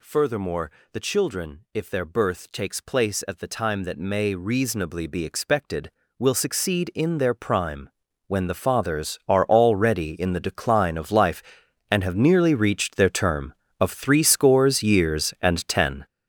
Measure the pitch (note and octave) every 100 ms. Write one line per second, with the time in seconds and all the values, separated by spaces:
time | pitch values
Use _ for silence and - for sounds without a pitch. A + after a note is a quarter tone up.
0 | - D3+ C#3+ A2 F#2+ E2+ D#2 _ _ A2
1 | - G3+ F3+ F#2+ D#2+ D2+ _ A2 - F#2+
2 | E2 A2+ G2 F2+ - - G2 - - C3
3 | A2 G2 - G2 F2+ - A2+ G2+ F2+ C#2+
4 | F#2+ G2+ G#2 F#2+ F#2 B2+ B2+ A2 E2+ E2+
5 | D#2+ F2 D2+ - - D3 _ D#2 D2 _
6 | _ _ B2+ B2 C#3+ - - F3 F3 -
7 | D#3+ D#3+ C3 A#2 - A2 E2+ C#2+ C#2 _
8 | _ _ _ G2 F2+ F2+ C3 B2+ F2+ D#2
9 | D2+ - - F#2+ - A2+ A#2 G2 A2+ F#2
10 | D#2 D#2 F#2 F2 F#2+ - - A2 F2+ D#2+
11 | D#2 G#2+ F#2 D#2 - - _ _ _ G#2
12 | F#2 F#2 C#3 F#3 E3+ C#3 G#2+ G2+ - -
13 | F#2 - F#2+ D2+ C#2 _ _ _ F#2+ -
14 | - D3 D3+ - C#3 C3 C3+ C3 G#2+ G2+
15 | E2 D#2 - - F2+ E2 - - D2 C#2
16 | - _